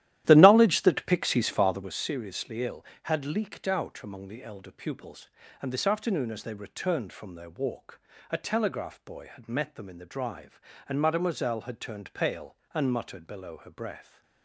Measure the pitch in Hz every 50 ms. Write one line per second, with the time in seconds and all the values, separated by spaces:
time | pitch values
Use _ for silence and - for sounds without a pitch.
0 | _ _ _ _ _ - 156 151 170 196 214 226 233 185 - - - 185 151 -
1 | - - 180 170 - - - 127 107 - - - 101 95 92 98 95 92 - -
2 | - - 151 131 110 98 90 - - - 110 113 123 113 85 76 - - - -
3 | _ - 160 151 135 143 156 214 214 - - - - 196 190 175 113 80 _ -
4 | - 104 98 95 98 95 104 120 117 117 104 98 98 95 - - - 156 139 -
5 | - 85 76 - - _ _ _ - - - - - 131 123 120 - 196 214 208
6 | - 240 202 156 127 113 113 104 - 117 110 101 104 - _ - - 185 175 139
7 | 110 90 - - - 98 87 85 85 85 87 120 135 123 87 - _ - - _
8 | _ _ - - - - - 151 - - 214 233 226 185 - 120 92 80 - -
9 | _ - 87 73 73 - - - 113 - 117 139 156 - _ - 104 95 87 85
10 | 90 85 - 135 127 117 95 78 73 - - - _ - - - - - 135 143
11 | 151 156 156 170 180 180 151 - 143 123 117 110 101 127 117 - - - 110 101
12 | 101 - _ - 170 139 92 82 76 71 _ _ _ _ - 160 143 131 123 117
13 | 104 - - 90 82 - 107 98 92 87 80 80 - 92 85 - 113 104 78 -
14 | - - - _ _ _ _ _